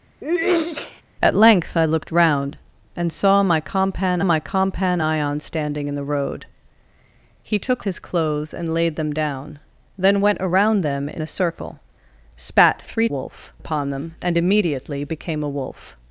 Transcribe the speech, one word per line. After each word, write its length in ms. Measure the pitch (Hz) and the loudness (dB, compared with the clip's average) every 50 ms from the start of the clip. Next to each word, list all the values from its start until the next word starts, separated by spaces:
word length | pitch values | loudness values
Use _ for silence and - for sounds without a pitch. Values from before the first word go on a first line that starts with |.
| _ _ _ _ - 294 339 330 330 349 359 330 311 349 311 - - - - - _ _ _ - | _ _ _ _ -4 -2 -2 0 2 2 2 2 2 -2 -6 -8 -10 -12 -16 -20 _ _ _ 0
At 140 | - - - | 0 2 4
length 400 | 180 214 226 214 180 - - - | 6 6 6 6 4 2 -2 0
I 80 | 170 160 | 0 2
looked 280 | 156 156 160 - - | 2 0 -2 -2 0
round, 440 | 165 170 170 160 147 139 139 139 143 - - - _ _ _ _ - | 2 2 4 4 2 0 -2 -4 -8 -12 -20 -20 _ _ _ _ -6
and 160 | - 175 170 | -4 -2 -2
saw 300 | - - - 196 196 202 | 0 2 2 4 4 4
my 180 | 196 185 165 156 | 4 2 2 0
compan 640 | - - - 190 190 196 185 - 190 185 180 175 | -2 -2 -2 0 0 0 0 0 0 0 0 2
my 180 | 165 185 165 156 | 2 2 2 0
compan 640 | - - - 190 190 196 185 - 196 180 180 175 | 0 -2 0 0 0 0 0 0 0 2 2 2
ion 380 | 156 156 156 156 147 143 147 151 | 2 0 0 0 0 0 -2 -4
standing 480 | - - - 160 151 151 147 147 143 143 | -6 -4 -4 -4 -2 -2 -2 -2 -2 -2
in 80 | 143 | -4
the 80 | 143 143 | -4 -2
road. 420 | 139 147 143 139 139 139 143 - - - _ _ - _ _ _ _ _ _ _ _ _ _ _ _ _ _ | -2 -2 0 0 -2 -4 -6 -10 -16 -20 _ _ -20 _ _ _ _ _ _ _ _ _ _ _ _ _ _
He 160 | _ - 214 202 | _ -2 -2 -2
took 240 | - - 254 - - | 0 -2 -2 -2 -2
his 140 | 202 180 - | -4 -4 -4
clothes 560 | - - - 170 160 156 151 147 151 156 - | -8 -2 0 0 0 2 0 -2 -4 -6 -6
and 180 | - 170 165 | -6 -4 -2
laid 240 | 160 165 170 165 151 | 0 0 0 0 0
them 160 | 160 151 151 | -2 -4 -2
down; 460 | 147 156 156 151 139 131 143 165 151 147 - _ _ _ _ _ _ - | -2 -2 -2 -2 -2 -6 -8 -10 -14 -16 -18 _ _ _ _ _ _ 0
then 240 | 180 196 202 202 | 2 2 4 4
went 160 | 196 208 208 - | 2 2 0 0
around 400 | 185 180 170 190 208 220 220 202 | -2 0 2 4 4 4 2 2
them 260 | 165 147 139 139 143 | 2 0 -2 -2 -4
in 160 | 143 - - | -4 -4 -6
a 60 | 156 | -6
circle, 540 | - - - 185 170 - - - - - - _ _ _ _ _ - - - - - - | -6 -2 -2 -2 -2 -2 -6 -10 -10 -10 -14 _ _ _ _ _ -20 -20 -20 -20 -20 -10
spat 440 | - - - - 214 180 160 - - | -6 -6 0 4 6 6 6 4 0
three 280 | - - - 226 226 | -10 -6 -2 0 0
wolf 460 | 226 143 135 131 - - - - - - | 0 0 -4 -6 -8 -10 -16 -20 -20 -20
upon 340 | - - - 160 151 143 139 | -18 -8 -4 -4 -2 -2 -2
them, 240 | 139 135 156 160 - - | -4 -6 -6 -8 -10 -4
and 160 | - 180 170 170 | -2 0 0 2
immediately 640 | 170 180 202 214 190 170 143 131 - - 147 139 | 2 4 4 4 2 2 -2 -2 -4 -6 -6 -6
became 400 | 143 143 160 - - - 156 151 | -4 -6 -6 -6 -4 -4 -4 -2
a 80 | 151 147 | -2 -2
wolf.' 460 | 139 143 131 - - - - - - - - - | -2 -4 -4 -6 -8 -12 -18 -20 -20 -20 -20 -20